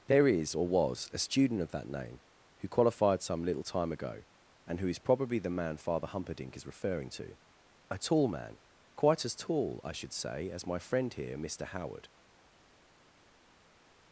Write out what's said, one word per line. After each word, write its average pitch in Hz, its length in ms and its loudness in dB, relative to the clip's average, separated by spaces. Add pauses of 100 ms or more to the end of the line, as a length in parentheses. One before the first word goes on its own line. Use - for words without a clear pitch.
"There 139 200 8
is, 82 280 4
or 82 120 2
was, 82 460 2
a - 60 -4
student 120 420 2
of 82 100 -4
that 62 160 -6
name, 65 340 -8 (380)
who - 80 -6
qualified 107 540 4
some 85 240 -2
little 85 180 0
time 85 280 -2
ago, 60 320 -8 (420)
and 87 140 -6
who 95 80 -2
is 87 120 -2
probably 127 400 2
the 90 100 -4
man 85 280 -2
Father 82 300 -2
Humperdinck 80 500 -8
is 65 100 -14
referring 73 460 -4
to. - 240 -12 (540)
A 95 80 -4
tall 151 320 2
man; 58 300 -8 (360)
quite 151 300 4
as 117 100 -2
tall, 117 480 -2
I 78 80 -6
should - 220 -10
say, 73 360 -4
as 90 160 -8
my 87 140 -2
friend 127 320 -2
here, 65 240 -6
Mister 76 300 -6
Howard." - 420 -8 (2000)